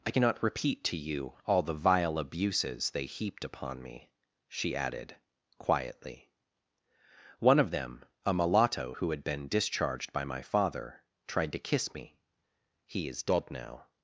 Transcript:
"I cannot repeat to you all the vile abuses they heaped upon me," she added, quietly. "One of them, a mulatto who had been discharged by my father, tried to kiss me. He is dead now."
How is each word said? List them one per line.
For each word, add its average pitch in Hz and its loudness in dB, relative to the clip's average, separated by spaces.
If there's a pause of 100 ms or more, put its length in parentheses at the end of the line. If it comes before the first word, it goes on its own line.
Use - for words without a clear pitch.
"I - -2
cannot 123 4
repeat - 0
to - -2
you 73 -4 (100)
all 95 4
the 80 -2
vile 85 4
abuses 76 -2
they 71 -4
heaped - -8
upon 65 -8
me," 62 -14 (380)
she - -4
added, 62 -6 (420)
quietly. 65 -4 (1080)
"One 131 8
of 101 2
them, 64 -6 (200)
a 98 2
mulatto 87 2
who 85 -2
had 73 -4
been 71 -4
discharged 71 -2
by 71 -4
my 65 -6
father, 82 -2 (240)
tried 80 0
to 78 -4
kiss - -2
me. 64 -14 (680)
He 85 -4
is 64 -8
dead 90 2
now." 62 -12 (180)